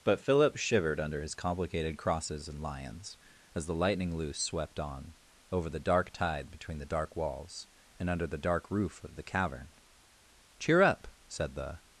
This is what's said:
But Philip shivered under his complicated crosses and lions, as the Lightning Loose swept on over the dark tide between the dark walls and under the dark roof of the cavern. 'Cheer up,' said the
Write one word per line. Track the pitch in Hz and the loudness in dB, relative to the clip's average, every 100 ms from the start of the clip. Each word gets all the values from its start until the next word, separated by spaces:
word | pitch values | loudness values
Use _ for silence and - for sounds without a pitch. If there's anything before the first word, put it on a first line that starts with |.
But | - 98 | 4 2
Philip | - 139 147 120 | 4 6 6 4
shivered | - 113 80 76 | 2 4 4 0
under | 76 76 | 0 -2
his | 76 | -4
complicated | - 90 87 85 85 80 78 | -4 -2 0 0 0 -2 0
crosses | 90 82 - 78 73 | 0 0 -2 -8 -8
and | 73 | -8
lions, | 76 69 67 69 98 - - - - | -6 -6 -10 -12 -14 -18 -20 -20 -8
as | 87 78 | -6 -2
the | |
Lightning | 82 90 92 90 | 2 2 2 0
Loose | 80 76 - | -2 -4 -4
swept | - 82 73 - | -2 -2 -4 -6
on | 76 67 80 - - - - | -6 -8 -12 -18 -20 -20 -4
over | 92 80 | -2 -2
the | 78 | -4
dark | 92 90 90 | 4 4 4
tide | - 87 76 67 | -2 -2 -2 -6
between | 78 - 78 | -12 -10 -8
the | |
dark | 71 82 78 | -2 -2 -2
walls | - 78 67 82 - - - - - | -2 -4 -4 -12 -14 -16 -20 -20 -4
and | 90 | -2
under | 85 | 0
the | 82 76 | -2 -2
dark | 87 85 - | 0 0 0
roof | 101 92 - | 0 0 -4
of | - | -14
the | - | -12
cavern. | - 95 90 64 67 - - - _ _ - - - - | -4 0 0 -2 -14 -20 -20 -20 _ _ -20 -20 -20 -6
'Cheer | - 170 | 4 6
up,' | 190 - - - - | 6 4 -6 -18 -14
said | - 76 | -4 -4
the | 69 69 85 - - | -4 -8 -10 -16 -20